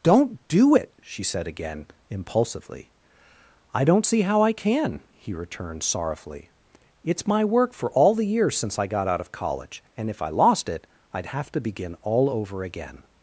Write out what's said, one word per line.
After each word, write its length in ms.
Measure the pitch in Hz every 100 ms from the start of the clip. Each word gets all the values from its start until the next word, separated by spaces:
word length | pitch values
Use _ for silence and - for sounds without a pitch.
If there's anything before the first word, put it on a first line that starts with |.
"Don't 420 | 165 220 285 196 _
do 280 | 170 277
it!" 200 | 302 - _
she 220 | - -
said 240 | 95 92 82
again, 400 | 78 80 78 - _ _
impulsively. 840 | 101 90 113 117 - - 65 - _ _ _ _ _ _ _ _
"I 100 | 107
don't 240 | 139 190
see 160 | 208 226
how 220 | 190 214
I 100 | 214
can," 480 | 220 208 269 311 73 _
he 200 | _ -
returned 500 | 85 85 - 87 80
sorrowfully. 680 | - 95 82 78 - 73 - _ _ _ _ _
"It's 240 | - 175 -
my 160 | 208
work 300 | 214 233 247
for 180 | - 120
all 220 | 127 170
the 140 | 220 208
years 300 | 226 180 -
since 200 | 104 -
I 100 | 101
got 200 | 104 95
out 140 | 87
of 100 | 87
college, 520 | - 85 67 65 - _ -
and 120 | 110
if 120 | 101
I 80 | 78
lost 400 | 85 147 - -
it 180 | 80 _ _ _
I'd 140 | 95
have 280 | 87 135 147
to 80 | 156
begin 340 | 113 101 87 85
all 260 | 107 113 139
over 360 | 120 98 98
again. 400 | 92 85 67 64 _ _